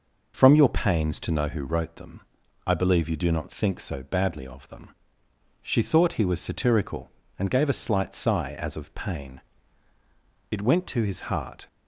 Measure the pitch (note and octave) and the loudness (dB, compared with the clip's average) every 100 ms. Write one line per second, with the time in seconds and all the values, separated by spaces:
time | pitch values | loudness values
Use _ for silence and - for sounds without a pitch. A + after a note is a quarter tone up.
0 | _ _ _ - C3 D3+ C#3 - G#2+ E2+ | _ _ _ 6 8 8 6 4 2 2
1 | D#2 D#2 - D#2 D2 D2+ C2+ E2 D#2+ - | 0 0 0 0 0 -4 -2 -2 -2 -10
2 | C2+ - _ _ _ _ - F2 F#2 F2+ | -16 -16 _ _ _ _ -4 0 2 2
3 | D#2 D#2 F2 E2 - - G2+ F2+ - C#2 | 2 0 2 0 -2 -2 -2 -2 -6 -8
4 | C2+ F#2 F#2+ D2+ C2 C2+ - A1+ - _ | -4 -2 -2 -4 -12 -14 -16 -18 -18 _
5 | _ _ _ _ _ _ - - - D#3 | _ _ _ _ _ _ -4 -2 2 2
6 | F3 - F#2+ F2 - E2+ B2 A2+ - C2+ | 2 0 0 2 0 0 2 2 0 -8
7 | - _ _ - G2 B2+ C#3+ - - G2 | -10 _ _ -6 -2 0 0 0 2 0
8 | G2 - B2 G2 C#2 C#2+ D#2+ D#2 C#2+ - | 0 0 0 0 -2 -6 -6 -6 -10 -8
9 | - D#2+ C2+ C2 _ _ _ _ _ _ | -6 -6 -8 -16 _ _ _ _ _ _
10 | _ _ _ _ _ G2+ G#2+ F3 F3+ B2 | _ _ _ _ _ -2 2 2 0 -2
11 | G#2+ F#2 - F2 C2 - - _ | 0 -2 -2 -4 -4 -14 -18 _